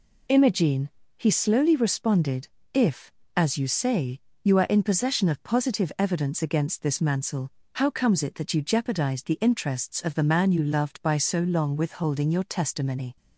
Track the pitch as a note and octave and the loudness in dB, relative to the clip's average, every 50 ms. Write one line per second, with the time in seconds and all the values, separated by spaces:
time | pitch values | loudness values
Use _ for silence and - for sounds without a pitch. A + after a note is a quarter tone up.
0 | _ _ _ _ _ - C4+ C4+ C#4 B3 F#3 - E3+ D3+ C3+ C3+ C#3 D3 _ - | _ _ _ _ _ 2 4 6 6 6 4 4 2 2 2 0 -2 -4 _ -20
1 | - - _ _ - A3 - - - G#3 G#3+ B3+ D4 E4 D#4+ B3 A#3+ G3+ - - | -20 -20 _ _ 0 2 2 2 2 2 2 4 4 4 4 4 2 0 -2 -2
2 | - A3+ G#3 F3+ D3+ C#3+ C3 B2+ - _ _ _ - _ - C4+ A#3+ E3 C3 - | 0 2 2 2 2 0 -2 -4 -6 _ _ _ -20 _ 0 2 2 2 0 -4
3 | - - _ - - _ _ F#3 E3+ C#3+ - D3 C3+ C3 - - - B3+ B3+ F#3 | -18 -20 _ -20 -20 _ _ 0 0 0 0 -2 -2 -2 -2 -2 -2 -2 0 0
4 | C3+ B2 B2+ - _ - - _ _ G3+ G3 F#3+ F#3 - G#3+ G#3 G3 - F#3+ - | -2 -4 -6 -10 _ -20 -20 _ _ 2 4 4 4 2 2 2 2 2 -2 0
5 | B3 C4 C4+ - G3 E3+ D3 - _ - A3+ B3 - C#4 G#3+ - F#3+ D#3 - - | -2 -2 -2 0 0 0 0 -2 _ -2 -2 0 0 -2 -2 -2 -4 -4 -2 -2
6 | G3 F3+ F3+ D3+ D3 C#3 C#3+ - D#3+ D3 - D3+ C#3+ C#3 - - - D3 C#3 - | -2 -2 0 -2 -2 -4 -2 -4 -4 -2 0 -2 0 -2 -6 -4 -4 -4 -2 0
7 | E3 D3+ C#3 C#3 C#3 - - C3+ C3 C3+ - - - _ _ - C4+ C#4+ - - | 0 0 0 -2 -4 -6 -6 -8 -8 -8 -12 -20 -20 _ _ -2 -2 -2 -2 0
8 | B3+ A#3+ G3 D#3+ D3+ C3+ - - D3+ - - D#3 C#3+ - - A3+ A#3 - G#3+ F3 | 0 2 2 2 0 -6 -6 -8 -6 -2 -2 -2 0 0 -2 -2 0 -2 -2 -2
9 | D3 C3+ C3 C3 - - D#3+ - A3 A#3+ A#3+ - - C#3+ C3 B2+ - - - - | -2 -2 -2 -4 -2 -4 -2 0 2 0 0 0 -4 -4 -4 -4 -8 -8 -10 -6
10 | - E3 D3 D#3+ D3+ D3+ D#3 E3+ F#3+ G3 F3+ E3 D3+ D3 D3+ D3+ D3 D3 _ - | -6 -4 -2 0 2 2 4 4 4 2 2 2 0 0 0 0 -2 -4 _ -6
11 | - D#3+ D3+ D3+ - - - E3+ F3 F3 F3 E3 D3+ C#3+ C#3+ D3 D#3+ D#3+ - - | -2 -2 0 0 -2 -2 -2 -2 -2 0 0 0 0 0 0 -2 -2 -4 -4 -4
12 | E3 D#3 C#3+ C#3 D3 D3+ E3 F3+ F#3+ _ - - D#3 - - - C3+ C3+ C3 B2+ | -2 -2 0 0 0 0 0 -2 -2 _ -4 -4 -4 -4 -4 -4 -4 -4 -4 -6
13 | B2+ B2 B2 _ _ _ _ | -8 -10 -12 _ _ _ _